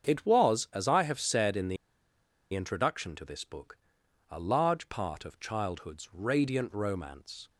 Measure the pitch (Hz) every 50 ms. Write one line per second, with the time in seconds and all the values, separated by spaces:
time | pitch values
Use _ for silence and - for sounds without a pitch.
0 | - - - - - 208 226 247 226 123 110 113 - _ - 101 95 131 147 185
1 | 170 147 151 - - - - 117 107 101 101 104 92 92 95 - _ _ _ _
2 | _ _ _ _ _ _ _ _ _ _ 98 95 95 - 101 87 127 151 - -
3 | - 92 78 - 80 73 71 - - _ - 69 71 _ - _ _ _ _ _
4 | _ _ _ _ _ _ - 82 85 90 120 147 165 165 170 165 - _ - -
5 | 98 85 76 82 - 80 - _ - - 113 107 104 92 87 80 - 85 78 78
6 | - - - 87 101 120 139 147 143 131 131 127 123 98 - 104 104 101 98 90
7 | 80 69 69 69 - - - - - - _